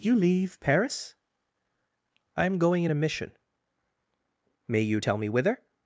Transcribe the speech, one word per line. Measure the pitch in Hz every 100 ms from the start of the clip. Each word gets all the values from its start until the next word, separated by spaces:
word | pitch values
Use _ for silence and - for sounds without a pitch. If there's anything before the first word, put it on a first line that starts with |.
"You | 208
leave | 247 175 185 185 -
Paris?" | - 151 262 - - _ _ _ _ _ _ _ _ _ _ _ _
"I | - 180
am | 190
going | 170 175
in | 170
a |
mission." | 147 151 - - _ _ _ _ _ _ _ _ _ _ _ _ _
"May | - 110
you | 110 107
tell | 104 104
me | 107
whither?" | 117 160 254 _ _